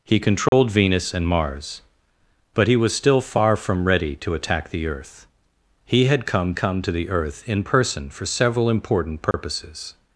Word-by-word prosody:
He 110 - +2
controlled 110 +4 +3
Venus 95 -3 +2
and 85 -2 -2
Mars 75 -4 -3 0.7
but - - +3
he 125 - +5
was 115 -3 +2
still 130 +3 +4
far 110 -4 +2
from 95 -3 -3
ready 90 -6 +2
to - - -6
attack - - -3
the 80 - -5
Earth. 75 -4 -9 0.6
He 125 +2 +4
had 135 -4 +2
come 90 -4 -1
come 95 +1 -2
to - - -3
the 85 +1 -4
Earth 85 -6 -4
in 100 -4 -2
person 95 - 0
for - - -9
several 120 -1 +1
important 85 -8 -2
purposes. 75 - -6
95 Hz, 170 wpm, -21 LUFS, 85-115 Hz, 0.7 s, he